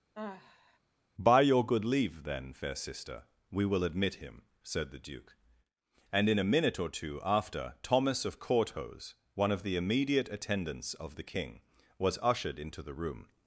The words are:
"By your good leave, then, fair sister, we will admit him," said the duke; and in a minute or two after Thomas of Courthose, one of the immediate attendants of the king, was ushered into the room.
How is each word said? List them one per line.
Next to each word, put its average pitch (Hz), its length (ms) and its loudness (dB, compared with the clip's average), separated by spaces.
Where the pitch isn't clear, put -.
"By 120 220 8
your 131 240 6
good 110 180 2
leave, 110 400 0
then, 67 300 -6
fair 69 220 -6
sister, 64 480 -10
we 101 160 2
will 95 180 2
admit 90 320 -2
him," 67 280 -14
said 73 300 -4
the 69 80 -14
duke; - 360 -14
and 104 180 2
in 107 80 4
a 98 140 2
minute 151 260 2
or 85 120 -2
two 73 340 -6
after 82 580 0
Thomas 131 420 0
of 95 140 -4
Courthose, - 760 -2
one 101 180 2
of 95 120 0
the 92 140 0
immediate 131 540 2
attendants 87 600 -4
of 73 220 -10
the - 80 -10
king, 62 380 -6
was 92 240 2
ushered 87 380 0
into 76 240 -8
the 69 100 -10
room. 71 360 -6